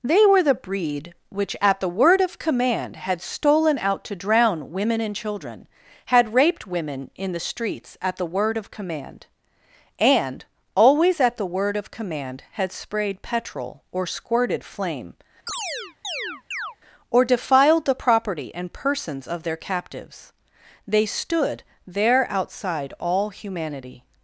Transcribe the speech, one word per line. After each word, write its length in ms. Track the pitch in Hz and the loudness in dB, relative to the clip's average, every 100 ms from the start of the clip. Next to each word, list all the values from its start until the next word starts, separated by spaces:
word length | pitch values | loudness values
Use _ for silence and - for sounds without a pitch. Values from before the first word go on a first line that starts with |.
They 220 | 240 359 | 2 6
were 160 | 415 392 | 6 6
the 140 | 302 | 4
breed 580 | 254 - 196 160 147 170 - _ | 2 -2 -4 -2 -4 -8 -18 _
which, 260 | 196 202 - | -6 -4 2
at 180 | 202 196 | 2 2
the 100 | 185 | -2
word 320 | 175 294 381 | 4 4 6
of 180 | 370 - | 2 -2
command, 560 | 330 247 254 180 120 | -2 0 0 0 -4
had 260 | 151 190 175 | -8 -4 -4
stolen 560 | - - 294 302 311 262 | -4 0 4 4 4 2
out 260 | 196 196 | 0 -2
to 100 | - | -6
drown 560 | 185 190 226 233 165 135 | -8 2 4 4 0 -6
women 280 | 175 220 226 | -4 -2 0
and 160 | 220 | -2
children; 520 | 202 214 208 143 110 - _ _ - - | -4 -6 -6 -8 -12 -16 _ _ -20 4
had 260 | 247 220 | 4 6
raped 320 | 233 302 247 | 4 4 2
women 460 | 202 175 151 135 135 | -4 -4 -2 -6 -10
in 180 | - 190 | -8 -6
the 60 | 170 | -4
streets 600 | - - 226 131 - - | -6 -6 -6 -6 -12 -6
at 160 | 190 - | -6 -4
the 80 | |
word 320 | 170 180 214 220 | -2 0 0 -2
of 140 | 202 | -6
command; 560 | - 185 156 135 - - _ _ _ _ _ _ _ | -10 -6 -6 -8 -16 -20 _ _ _ _ _ _ _
and, 440 | 240 262 135 131 - _ _ | 4 4 0 -8 -16 _ _
always 440 | - 233 294 349 359 | 6 6 8 2 4
at 180 | 247 240 | 0 0
the 80 | |
word 320 | 190 180 202 208 | -4 0 0 -2
of 140 | 202 | -8
command, 500 | - 208 151 131 131 - | -10 -6 -6 -6 -10 -12
had 180 | - 190 | -6 -4
sprayed 500 | - - 214 208 196 | -6 -6 -4 -4 -6
petrol, 600 | - 233 233 143 113 - _ | -4 -6 -4 -8 -10 -12 _
or 160 | 185 180 | -6 -4
squirted 560 | - _ 233 247 156 | -8 _ 0 0 -2
flame; 500 | - - 190 139 87 - _ _ - 1077 784 539 415 _ 740 622 - 1047 _ 1077 960 - _ _ _ | -6 -6 -6 -6 -10 -16 _ _ -12 -6 -6 -6 -10 _ -10 -8 -8 -10 _ -10 -10 -12 _ _ _
or 140 | 240 | 2
defiled 640 | 254 247 - 262 285 320 - | 4 0 4 4 6 4 2
the 100 | |
property 600 | 262 - 226 226 170 123 | 0 2 2 0 -6 -8
and 200 | - 180 | -8 -10
persons 520 | - 269 285 - 139 - | -4 -2 -2 -6 -8 -6
of 160 | 165 | -6
their 140 | 160 160 | -4 -6
captives. 760 | - 185 - 127 - - - _ _ _ - _ - | -4 -6 -6 -14 -14 -20 -20 _ _ _ -20 _ 0
They 200 | 214 214 | 0 2
stood 560 | - - 330 220 120 - _ - | -4 -2 0 0 -2 -12 _ -10
there 400 | 185 220 254 247 | -2 2 2 2
outside 640 | 196 170 - 190 160 139 - | -2 -4 -6 -4 -4 -6 -6
all 300 | 175 185 208 | -2 0 -2
humanity. 720 | - 202 180 160 143 127 127 _ _ | -6 -8 -6 -6 -6 -12 -18 _ _